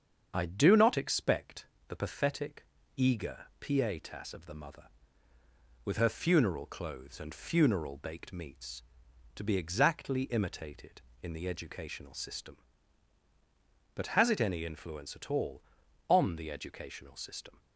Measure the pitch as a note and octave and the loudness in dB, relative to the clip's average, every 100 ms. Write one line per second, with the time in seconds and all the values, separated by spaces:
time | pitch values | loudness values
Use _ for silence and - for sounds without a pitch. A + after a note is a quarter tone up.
0 | _ _ _ F#2 F2 F#2+ D3 G#3+ A3 - | _ _ _ -2 -2 6 8 10 8 4
1 | C3 - - E2 - - - _ _ - | -4 -2 2 0 -2 -20 -20 _ _ -6
2 | G2 - C#3+ - - - _ _ _ - | -6 0 -2 0 -8 -10 _ _ _ 2
3 | C3 A#2 E2+ B1+ - _ - C#3+ A#2 E2+ | 2 4 -2 -8 -18 _ -2 0 0 -4
4 | - C#2+ - - - D2+ C#2+ C#2 - _ | -8 -12 -12 -12 -12 -10 -12 -14 -20 _
5 | _ _ _ - _ _ - - - G2 | _ _ _ -20 _ _ -20 -8 -4 4
6 | A#2 - E3 F3 A2 D2+ C#2 - E2+ C2+ | 4 4 4 6 6 0 -6 -6 -6 -6
7 | C2+ - D#2 - - E3+ C#3 F#2+ D2 C#2+ | -12 -10 -10 -10 -2 4 6 4 -2 -6
8 | D#2 E2 - F2+ D2+ - - - - - | -8 -8 -10 -8 -10 -12 -14 -14 -16 -20
9 | - - - - G#2 F#2+ E2 F#2 D3+ - | -20 -20 -20 -6 0 0 0 2 2 2
10 | - C3 C3 A#2 F#2 - D#2 C#2+ - - | -2 -2 0 0 0 -4 -10 -12 -18 -20
11 | - - F2 E2 F2+ E2+ E2 - D#2 - | -20 -10 -8 -4 -4 -4 -8 -10 -10 -10
12 | C#2+ C2+ - - - C#2 _ _ _ _ | -12 -10 -10 -10 -12 -20 _ _ _ _
13 | _ _ _ _ _ _ _ _ _ - | _ _ _ _ _ _ _ _ _ -8
14 | - - A#3+ A2+ G#2+ F2 D#2+ D#2+ E2+ D2+ | 0 2 2 2 0 0 -4 -8 -8 -10
15 | D2 - - C#3+ D#2 C2 _ _ _ _ | -10 -14 -4 -2 -2 -8 _ _ _ _
16 | - F#3 A#2 D#2+ D#2 D2 - - D2 - | 4 4 4 -2 -6 -6 -8 -10 -12 -12
17 | C#2 C#2 - - - - _ | -14 -14 -12 -12 -14 -20 _